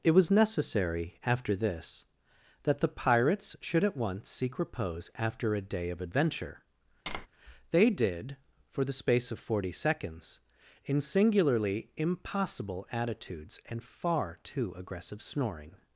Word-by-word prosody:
It 165 - +7
was 180 +1 +7
necessary 105 - +3
after 120 -4 +2
this, 95 -6 -3 0.6
that 145 -1 +2
the 165 - +3
Pirates 150 - +3
should 165 +2 +2
at 205 -7 +2
once 105 -4 -3
seek 130 0 -3
repose 85 - -4
after 110 0 -1
a 105 - 0
day 95 -3 -4
of 90 0 -6
adventure, 140 - -1 1.1
they 200 +8 +7
did 130 - -1 0.3
for 135 - 0
the 140 - -3
space 125 -2 +2
of 115 - -5
forty 100 -5 -2
seconds 90 - -2 0.4
in 140 +1 +1
singularly 145 - +4
impossible 165 - -2
attitudes 110 -9 -5
and 115 0 -7
far 170 +5 -2
too 120 -10 -4
aggressive 90 +3 -8
snoring. 90 - -4
120 Hz, 130 wpm, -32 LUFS, 95-155 Hz, 1.1 s, It